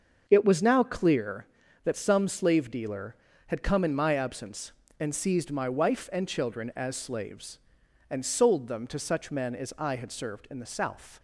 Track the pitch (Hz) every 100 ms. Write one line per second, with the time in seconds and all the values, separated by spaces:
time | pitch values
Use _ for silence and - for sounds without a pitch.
0 | _ _ _ 202 202 170 220 262 240 -
1 | 175 135 104 98 - _ _ _ - -
2 | - 196 196 - 180 165 123 123 110 101
3 | 104 - _ _ _ 165 - 196 175 139
4 | 156 143 131 - 101 - - _ _ _
5 | 151 143 196 180 151 143 127 131 175 254
6 | - 180 185 - 123 113 113 - 131 131
7 | - 117 98 95 - - _ _ _ _
8 | _ 135 127 - 240 170 117 113 123 147
9 | - 160 - 143 127 123 131 - 151 127
10 | - - 120 104 - 139 113 - 165 95
11 | - -